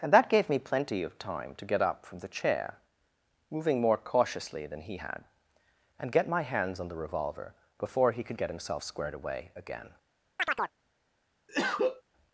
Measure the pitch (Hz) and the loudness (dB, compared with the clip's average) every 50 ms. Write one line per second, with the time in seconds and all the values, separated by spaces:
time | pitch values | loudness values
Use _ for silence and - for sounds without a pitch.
0 | - 147 170 226 254 - - 220 - - 147 127 - - 139 131 143 - 113 95 | 6 10 8 8 8 8 4 4 4 4 2 0 2 0 0 0 0 0 -2 -2
1 | 82 76 - _ - 107 87 73 60 65 69 - 101 101 104 92 98 90 - - | -2 -4 -6 _ -8 -6 -6 -6 -6 -8 -12 -14 -2 0 2 2 2 2 0 -4
2 | - - 92 90 90 - - - - 156 101 62 50 - - - _ _ _ _ | -12 -16 -12 -12 -12 -10 -8 -2 0 0 2 0 -2 -6 -10 -16 _ _ _ _
3 | _ _ _ _ _ _ _ _ _ _ 156 156 156 165 139 120 120 113 107 104 | _ _ _ _ _ _ _ _ _ _ -6 0 2 2 4 4 6 4 4 2
4 | - - - 123 117 - - 90 - - - 73 76 73 76 78 78 104 98 90 | 0 0 2 2 2 2 0 -8 -8 -8 -8 -10 -8 -8 -10 -12 -8 -10 -10 -8
5 | 80 - - - - _ _ _ _ _ _ _ _ _ _ _ _ _ _ - | -8 -8 -10 -10 -12 _ _ _ _ _ _ _ _ _ _ _ _ _ _ -10
6 | - 123 113 156 147 - 170 175 151 113 131 110 92 95 92 92 87 87 87 80 | -8 2 2 2 2 4 -2 -2 -2 0 0 0 0 0 -2 -6 -6 -6 -6 -6
7 | 80 76 - 78 73 73 76 - 50 - - _ _ _ _ _ 104 - - 131 | -6 -4 -4 -4 -4 -4 -6 -8 -12 -12 -14 _ _ _ _ _ -8 -4 0 2
8 | 127 120 110 120 110 - 120 107 92 82 82 82 - - 82 73 - - - - | 2 2 2 0 -8 -8 -4 -4 -4 -4 -4 -8 -6 -6 -6 -6 -6 -8 -6 -6
9 | 73 76 73 71 71 73 67 62 - - _ 90 - - 64 57 55 - - _ | -6 -6 -6 -6 -6 -6 -6 -6 -8 -12 _ -16 -12 -10 -10 -10 -10 -16 -20 _
10 | _ _ _ _ _ _ _ - 349 - 277 - 202 - _ _ _ _ _ _ | _ _ _ _ _ _ _ -6 -4 -4 -2 -2 -4 -4 _ _ _ _ _ _
11 | _ _ _ _ _ _ _ _ _ - - - - - - - - 508 - - | _ _ _ _ _ _ _ _ _ -4 -2 0 0 0 2 2 2 0 0 -4
12 | _ _ _ _ _ _ | _ _ _ _ _ _